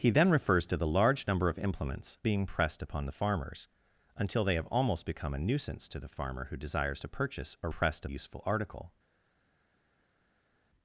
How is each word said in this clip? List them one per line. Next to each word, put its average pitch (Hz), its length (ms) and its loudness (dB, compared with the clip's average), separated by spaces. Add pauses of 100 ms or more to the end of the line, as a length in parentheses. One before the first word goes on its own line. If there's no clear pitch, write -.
He 123 80 6
then 156 220 6
refers 98 340 4
to 90 120 0
the 80 100 2
large 104 400 4
number 92 200 2
of 82 120 0
implements - 600 -4
being 104 240 2
pressed - 380 -2
upon 71 240 -4
the 69 40 -4
farmers, 101 560 -4 (480)
until 101 300 0
'they 95 80 4
have 80 140 2
almost 120 400 0
become 78 260 -4
a 69 60 -2
nuisance 104 500 -2
to - 100 -8
the - 140 -12
farmer 65 380 -6
who 69 120 -8
desires 71 380 -2
to - 80 -10
purchase - 560 -6
a 85 60 -4
pressed 78 400 -2
useful 69 380 -8
article.' 101 480 -4 (1900)